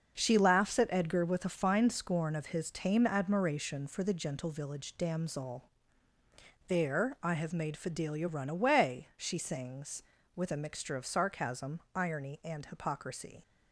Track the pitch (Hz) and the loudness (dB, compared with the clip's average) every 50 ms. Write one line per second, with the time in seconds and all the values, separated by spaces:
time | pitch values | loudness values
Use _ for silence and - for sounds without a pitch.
0 | _ _ _ - - - 226 214 190 185 180 190 214 - - - 233 - - 185 | _ _ _ -2 4 6 6 8 8 8 6 6 4 4 4 2 2 4 4 0
1 | 170 160 185 175 170 170 180 180 - 180 - - - 185 196 208 233 240 - - | 2 2 2 2 2 2 0 0 -2 -4 -4 0 2 2 4 6 4 4 2 0
2 | - - 180 170 160 156 156 151 143 - - 165 156 - - - - 185 202 233 | -2 0 0 0 0 0 -2 -4 -4 -2 -4 -4 -4 -4 -8 -4 0 2 4 4
3 | 240 208 185 202 190 185 202 202 190 165 147 147 - - 151 139 139 - - - | 4 4 4 0 2 2 2 2 4 2 0 -2 -4 -6 -6 -6 -6 -6 -4 -2
4 | 185 202 196 160 - 151 139 139 - 165 147 151 147 139 143 143 - - - - | 0 0 -2 -2 -2 -4 -4 -2 -4 -4 -4 -4 -6 -6 -6 -8 -10 -12 -4 -4
5 | 175 165 160 160 165 156 - 143 131 131 123 127 - _ _ _ _ _ _ _ | -2 -2 0 -2 -2 -4 -4 -6 -6 -6 -8 -10 -12 _ _ _ _ _ _ _
6 | _ _ _ _ _ _ _ - - - _ _ _ - 185 170 160 135 135 165 | _ _ _ _ _ _ _ -20 -20 -20 _ _ _ 0 2 2 2 4 2 2
7 | 214 262 277 _ - 180 170 147 165 165 180 170 156 156 151 - - 180 160 170 | 2 0 -2 _ -2 0 0 0 0 -2 -2 -2 -2 -2 -4 -4 -6 -4 -2 -2
8 | 160 151 151 151 165 175 156 143 131 139 160 180 220 269 302 277 185 131 123 - | -2 -2 -2 -2 -2 -2 -2 -4 -4 -4 -2 2 4 6 6 6 6 4 0 -8
9 | - - _ - - - - 170 - - 170 135 127 123 131 135 143 - - - | -12 -18 _ -10 -8 -6 -6 -6 -4 -4 -6 -6 -6 -8 -10 -12 -10 -10 -12 -14
10 | - _ _ _ _ _ _ 175 180 - 151 147 151 151 - - - - 147 127 | -14 _ _ _ _ _ _ -6 -4 -4 -2 -4 -4 -6 -8 -10 -6 -4 -6 -4
11 | 123 - - - 180 - - - 160 120 127 - 139 135 156 165 - _ _ 185 | -4 0 2 2 2 2 0 -2 -4 -4 -2 -4 -6 -8 -8 -8 -12 _ _ -2
12 | 180 170 160 147 139 135 143 - - 165 160 151 147 - 165 - - 160 143 - | -2 -2 -2 -6 -6 -8 -12 -10 -10 -8 -8 -8 -10 -12 -14 -4 -4 -4 -4 -2
13 | - 127 - - - - - - - _ _ _ _ _ | -6 -10 -10 -10 -12 -14 -16 -18 -20 _ _ _ _ _